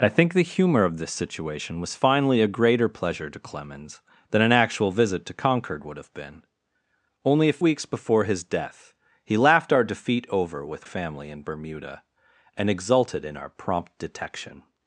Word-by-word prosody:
I -, -, +7 dB
think 170 Hz, 0 st, +3 dB
the 185 Hz, -, +5 dB
humor 175 Hz, -, +3 dB
of 85 Hz, -3 st, 0 dB
this 80 Hz, -, -7 dB
situation 80 Hz, +1 st, -7 dB
was 85 Hz, -, -6 dB
finally 135 Hz, -3 st, +3 dB
a 110 Hz, -, +5 dB
greater 115 Hz, +3 st, +3 dB
pleasure -, -, -6 dB
to -, -, -15 dB
Clemens 75 Hz, 0 st, -14 dB, 0.3 s
than 110 Hz, -, +3 dB
an 115 Hz, +1 st, +5 dB
actual 115 Hz, -4 st, +4 dB
visit 95 Hz, -3 st, 0 dB
to -, -, -10 dB
Concord 125 Hz, -, -2 dB
would 75 Hz, 0 st, -13 dB
have -, -, -17 dB
been; -, -, -15 dB, 0.8 s
only 150 Hz, +3 st, +4 dB
a 150 Hz, -, -2 dB
weeks 160 Hz, -5 st, +1 dB
before 110 Hz, -2 st, 0 dB
his 100 Hz, -4 st, -3 dB
death -, -, -7 dB, 0.3 s
he 110 Hz, -, -1 dB
laughed 150 Hz, +7 st, +5 dB
our -, -, +6 dB
defeat 120 Hz, +3 st, -3 dB
over 90 Hz, -3 st, -3 dB
with -, -, -12 dB
family 75 Hz, -5 st, -9 dB
in 75 Hz, 0 st, -14 dB
Bermuda, 75 Hz, 0 st, -11 dB, 0.6 s
and 105 Hz, 0 st, -1 dB
exulted 105 Hz, +6 st, +1 dB
in 75 Hz, -1 st, -10 dB
our -, -, -12 dB
prompt 85 Hz, 0 st, -6 dB
detection. -, -, -11 dB
105 Hz, 180 wpm, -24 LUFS, 80-130 Hz, 0.8 s, I